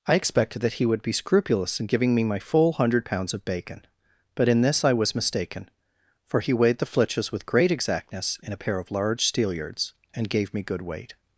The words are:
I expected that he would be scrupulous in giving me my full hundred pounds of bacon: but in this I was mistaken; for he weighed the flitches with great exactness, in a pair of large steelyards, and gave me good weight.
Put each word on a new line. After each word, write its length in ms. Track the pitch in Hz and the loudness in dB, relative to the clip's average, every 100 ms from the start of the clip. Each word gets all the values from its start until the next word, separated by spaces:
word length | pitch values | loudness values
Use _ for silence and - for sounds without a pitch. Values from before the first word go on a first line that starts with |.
| - | 2
I 80 | |
expected 460 | 170 - - 110 110 | 0 2 0 0 -2
that 120 | 113 | -4
he 120 | - | 0
would 160 | 120 110 | 0 0
be 100 | 117 | 0
scrupulous 680 | - - 196 - 107 90 - | -2 2 0 2 0 0 -4
in 60 | |
giving 300 | 110 117 123 | -2 0 2
me 80 | 120 | 2
my 160 | 110 101 | 0 -2
full 340 | - 160 165 | 0 2 2
hundred 320 | 156 120 117 | 2 2 2
pounds 280 | - 95 95 | 0 -4 -2
of 120 | 101 | -4
bacon: 400 | - 90 - - _ _ _ _ _ | -4 -6 -6 -16 _ _ _ _ _
but 140 | - 120 | 0 4
in 120 | 117 | 4
this 220 | 123 147 | 4 4
I 100 | 143 | 2
was 200 | 120 107 | 2 2
mistaken; 540 | 117 - 104 87 92 98 _ _ _ _ _ | 2 0 0 -6 -8 -14 _ _ _ _ _
for 140 | _ - | _ -2
he 140 | 120 | 0
weighed 260 | 120 117 120 | 2 2 2
the 60 | |
flitches 460 | - - 110 - 107 | 0 2 2 2 -2
with 140 | 104 | -2
great 260 | - 117 175 | 0 2 2
exactness, 680 | 156 - 87 - 95 - - | 0 -2 -2 -4 -6 -4 -6
in 120 | - | -8
a 40 | 101 | -8
pair 220 | - 95 | -4 -4
of 120 | 90 | -4
large 340 | 101 104 117 | -4 -2 0
steelyards, 680 | - - 107 85 76 - - _ _ | -2 0 -2 -2 -8 -8 -8 _ _
and 140 | - 110 | -8 -2
gave 240 | 107 101 | -2 -2
me 100 | 107 | -6
good 180 | 95 92 | -6 -8
weight. 340 | 90 80 117 - _ | -6 -10 -12 -20 _